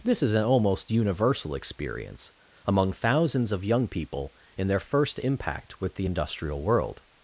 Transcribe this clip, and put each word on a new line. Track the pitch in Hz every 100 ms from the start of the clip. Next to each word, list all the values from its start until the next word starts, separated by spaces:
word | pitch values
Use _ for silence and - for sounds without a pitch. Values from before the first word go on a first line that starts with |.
This | 233 247
is | 117
an | 107
almost | 110 131 104 95 -
universal | 113 104 90 117 139 78
experience | 69 - - 69 55 50 50 - _ _ -
among | - 98 95
thousands | 92 113 143 170 131 113
of | 98
young | 98 117 113
people | 90 78 69 69 _ - -
in | 95
their | 98
first | - 143 147 -
impact | 131 135 - 71 - -
with | 92
the | -
industrial | 92 85 78 - 78 71
world. | 80 113 58 - _ _